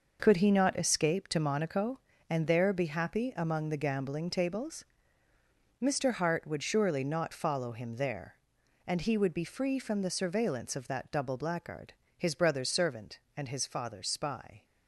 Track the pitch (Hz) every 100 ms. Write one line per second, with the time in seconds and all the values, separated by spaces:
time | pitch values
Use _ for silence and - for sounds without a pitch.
0 | _ _ 220 190 208 196 190 - 160 -
1 | 151 190 - 175 151 139 160 196 220 -
2 | _ _ _ 165 156 170 196 185 170 156
3 | 170 214 254 - 160 156 156 151 143 135
4 | 135 147 170 185 175 196 302 - - _
5 | _ _ _ _ _ _ _ _ 262 269
6 | 262 208 175 165 - 151 - 220 202 139
7 | 139 160 160 - 165 139 120 113 120 117
8 | 139 101 - _ _ _ _ _ - 180
9 | 180 220 196 165 165 - 269 269 - 208
10 | 185 - 185 196 233 127 - 147 123 131
11 | - 151 131 127 151 175 - 76 - _
12 | _ _ 175 - 170 139 - - 175 117
13 | 101 - _ - 123 131 - 151 120 101
14 | - - 147 127 - 107 _ _